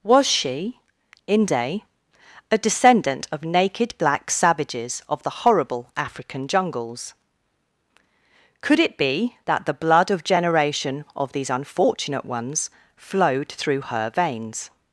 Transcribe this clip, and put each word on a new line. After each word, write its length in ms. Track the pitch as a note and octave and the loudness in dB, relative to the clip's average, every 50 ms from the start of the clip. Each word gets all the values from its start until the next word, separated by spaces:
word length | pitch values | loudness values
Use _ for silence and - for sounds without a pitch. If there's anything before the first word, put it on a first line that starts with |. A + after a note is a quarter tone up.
| _ | _
Was 220 | G3 B3 C#4 C4+ | 6 6 6 6
she, 540 | - - - - C#3 B2+ C#3+ F3+ A#3 B3+ _ _ _ _ _ _ _ _ _ _ | 4 0 0 -2 -4 -6 -6 -6 -8 -10 _ _ _ _ _ _ _ _ _ _
inde, 240 | - G3+ A3 G#3+ F#3 D#3 B2 A#2+ C3 E3+ G#3+ _ _ _ _ _ _ _ _ - - - - _ _ | 0 2 2 4 2 2 0 0 -2 -6 -8 _ _ _ _ _ _ _ _ -20 -20 -20 -20 _ _
a 60 | A3 | -2
descendant 720 | G#3 - A3 - - - B3+ B3 G#3 - C#3 C3+ - - - | 0 2 -2 0 6 6 8 8 6 2 -2 -4 -4 -8 -10
of 120 | - C#3+ D3+ | -10 -8 -6
naked 500 | E3 E3+ F3+ F#3+ G3 - - A#3 A#3 - _ | 0 2 2 2 2 0 -2 -4 -4 -2 _
black 320 | E3+ D3 C#3+ - _ - | 0 0 0 0 _ -4
savages 720 | - - - E3+ E3 D#3+ D3 - - A#2+ A2+ B2 - - _ | -2 2 4 2 2 2 -4 -6 -6 -10 -8 -8 -10 -12 _
of 140 | - D3 C#3+ | -8 -8 -6
the 80 | - C#3+ | -6 -8
horrible 640 | - - - A#3+ A3 F3 C3+ - B2+ A#2+ A#2+ _ _ | -8 2 2 4 4 4 2 -2 -6 -8 -8 _ _
African 520 | - D3 - - - B2 - - C3+ C3+ | -8 -8 -8 -10 -14 -16 -12 -10 -10 -6
jungles? 680 | C3+ - F#3+ F#3 F3 C3 B2 A#2 A#2 A#2+ A#2+ - - - _ _ _ _ _ _ _ _ _ _ _ _ _ _ _ _ _ _ _ _ _ _ _ _ _ _ _ _ _ | 0 0 0 0 0 -6 -6 -8 -8 -12 -14 -16 -18 -18 _ _ _ _ _ _ _ _ _ _ _ _ _ _ _ _ _ _ _ _ _ _ _ _ _ _ _ _ _
Could 180 | - - D4+ D4+ | 0 2 2 2
it 180 | E4 - - | 2 0 0
be 400 | - D3 C3+ C3 E3 A3+ A#3+ _ _ _ | -2 -2 -2 0 -2 -4 -4 _ _ _
that 220 | - D#3 - - | -2 -2 -2 -2
the 80 | D#3 C#3+ | -4 -6
blood 360 | _ - D#3+ D#3+ E3 F#3+ - | _ 2 4 6 6 6 4
of 120 | G3+ E3+ | -2 -4
generation 840 | - - F#3+ F3 F3 E3+ E3 D#3+ D3 D3 C#3+ - - D3 C3 D3 D3 _ _ | 0 0 2 2 2 2 2 2 2 2 -2 -4 -6 -6 -6 -6 -10 _ _
of 160 | - C#3 C3 | -6 -6 -4
these 180 | - C#3+ C3+ - | -4 -6 -4 -2
unfortunate 760 | C3 C3 C#3+ - - - F#3 C4 - - - - C#3 B2+ - | -4 -4 -4 -6 -2 2 2 2 2 -2 -6 -6 -6 -6 -6
ones 460 | - B2 A#2 A2+ B2+ D3+ D#3+ - - _ _ _ _ _ | -8 -8 -8 -8 -6 -6 -6 -8 -8 _ _ _ _ _
flowed 540 | _ - - - G3 F3+ D3+ C3 C3+ D3 - | _ -14 -4 0 2 2 2 2 0 -4 -6
through 320 | - - - D#3 C#3 C3+ | -10 -6 -2 -2 -2 -2
her 260 | C3+ - A#2+ A2+ A2 A2+ | -4 -6 -4 -4 -4 -2
veins? 640 | - F3 F3+ D#3+ B2 A2 A2+ A2 A2 - - - _ _ _ _ | 0 0 0 0 -2 -6 -8 -10 -10 -12 -14 -14 _ _ _ _